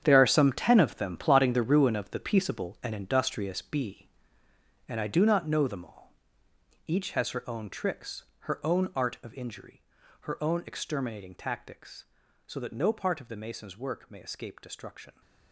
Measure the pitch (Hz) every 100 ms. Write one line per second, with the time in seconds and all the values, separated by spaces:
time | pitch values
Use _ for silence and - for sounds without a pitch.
0 | - 139 127 - 139 - - 240 135 -
1 | 98 85 - 135 131 120 113 151 131 107
2 | - 110 - 202 - 127 87 - 117 104
3 | 95 131 - - 98 92 - 147 113 -
4 | _ _ _ _ _ _ _ _ - 113
5 | 107 160 214 202 156 156 135 98 85 -
6 | - _ _ _ _ _ _ _ - 180
7 | - 135 120 123 - 117 107 - 202 -
8 | - - _ _ - 147 151 185 185 135
9 | 123 - 113 131 123 104 95 - _ _
10 | _ _ - - 151 170 - - - 143
11 | 123 107 92 90 131 120 - 95 - -
12 | _ _ _ _ _ 139 120 113 180 214
13 | 185 170 117 107 110 113 104 95 131 113
14 | - 101 - - 107 - - - 104 -
15 | - _ _ _ _